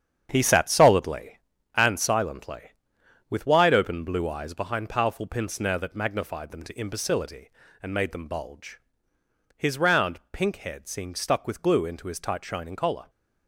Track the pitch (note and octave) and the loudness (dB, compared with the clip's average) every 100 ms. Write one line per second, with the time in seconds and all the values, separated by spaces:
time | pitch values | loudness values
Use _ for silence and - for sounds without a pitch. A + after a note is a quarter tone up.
0 | _ _ - C3 - F#2 - - D3 F#2+ | _ _ 0 2 6 4 4 8 8 8
1 | D#2+ C2+ A1+ _ _ _ _ - A#2 G2 | 2 -8 -10 _ _ _ _ 2 2 2
2 | - A2 F2+ C#2 - B1+ - _ _ _ | 0 0 0 -6 -12 -14 -14 _ _ _
3 | _ _ _ A2 C3+ D#3 F3 A#2+ F2+ E2+ | _ _ _ -6 2 6 6 6 2 -4
4 | E2 F2+ E2 D2 D2+ F2 G2 A2+ A2 A#2+ | -4 -2 -2 -4 -10 -8 -6 -6 -4 0
5 | A#2 - G#2+ A#2+ G#2+ - G2 F2+ F#2 G#2 | 0 0 -6 -4 -6 -4 -2 -2 -4 -4
6 | G#2+ G2+ F2 E2 D#2 E2 E2 A2 G#2 A2 | -4 -4 -6 -8 -10 -12 -12 -10 -8 -6
7 | - D3+ D#2 B1+ - _ - _ F#2+ G2 | -2 -2 -4 -12 -20 _ -20 _ -6 -4
8 | G2 E2+ D#2+ E2+ C2 D2 - - _ _ | -4 -6 -8 -8 -8 -16 -18 -20 _ _
9 | _ _ _ _ _ _ D3+ C3+ F3 E3+ | _ _ _ _ _ _ -4 2 4 4
10 | F#2 E2+ _ - G3 - F2+ C#2+ - - | 2 -4 _ -2 -2 -2 -10 -10 -10 -10
11 | F2+ F2 - C3 - A2 F3 D3+ E2 F2 | -8 -8 -2 -2 -2 -2 2 2 0 -6
12 | F#2 E2 - F#2 - F#2 E2 F#2 E3+ D#2 | -10 -8 -6 -6 -6 -8 -8 -4 -4 -4
13 | - _ _ _ | -12 _ _ _